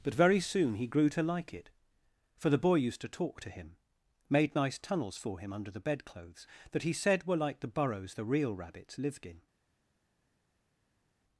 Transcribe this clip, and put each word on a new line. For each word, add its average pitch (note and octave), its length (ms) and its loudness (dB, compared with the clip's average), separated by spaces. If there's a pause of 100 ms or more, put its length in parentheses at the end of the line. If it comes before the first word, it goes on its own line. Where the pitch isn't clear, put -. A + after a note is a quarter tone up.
But B2+ 120 -2
very F3+ 240 8
soon E3+ 360 2
he A#2+ 120 -4
grew D3 220 4
to E3 140 0
like E3+ 300 -4
it, - 160 -14 (680)
for - 140 0
the C#3+ 80 6
Boy F3 180 4
used B2 260 0
to - 60 -10
talk - 340 -6
to - 100 -12
him, E2+ 280 -14 (520)
made D3 260 4
nice C#3 240 0
tunnels C3 380 -4
for F#2+ 220 -6
him G2 120 -8
under G#2 200 -6
the G2+ 100 -10
bedclothes F#2 640 -8 (240)
that C#3 120 -2
he D#3+ 100 0
said F#3+ 340 0
were F3+ 100 0
like D3+ 220 -2
the - 80 -8
burrows A2 480 -2
the A2 100 -6
real B2+ 300 0
rabbits F2+ 420 -12
lived C3+ 280 -6
in. E2 160 -16 (2000)